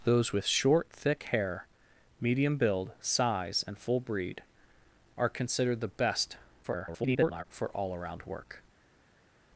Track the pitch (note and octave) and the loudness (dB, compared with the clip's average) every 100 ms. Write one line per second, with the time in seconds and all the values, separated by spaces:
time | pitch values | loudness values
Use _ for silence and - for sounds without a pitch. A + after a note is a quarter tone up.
0 | - A#2+ A#2 G2+ - - C3+ D#3+ - - | 4 4 4 0 0 2 4 4 2 -4
1 | C#3+ D3+ - A#2 F#2+ F2 - _ _ - | -2 -2 0 0 0 -4 -10 _ _ -20
2 | _ _ A#2+ B2+ C#3+ C#3+ A#2 F#2+ F#2 - | _ _ 0 2 2 2 2 2 -2 -8
3 | - - A#2+ G2+ F2+ G2+ - G2+ - B2 | -4 0 0 0 -2 -4 -4 -8 -2 -2
4 | B2 G#2 F2+ - - - - - - _ | 0 -4 -4 -8 -16 -20 -20 -20 -20 _
5 | _ - A#2+ - B2 - B2 A#2 A2 - | _ -2 -2 0 -2 2 2 0 -4 0
6 | A#2+ - - - - - - F2 - E2 | 0 2 -4 -6 -20 -14 -6 -4 -4 -2
7 | C3 B2+ - E3+ - - - - F#2+ F2 | 0 4 2 0 -12 -4 -4 -2 -4 -4
8 | E2+ E2+ - F2+ - - - _ _ _ | -6 -8 -8 -10 -10 -20 -20 _ _ _
9 | _ _ _ _ _ | _ _ _ _ _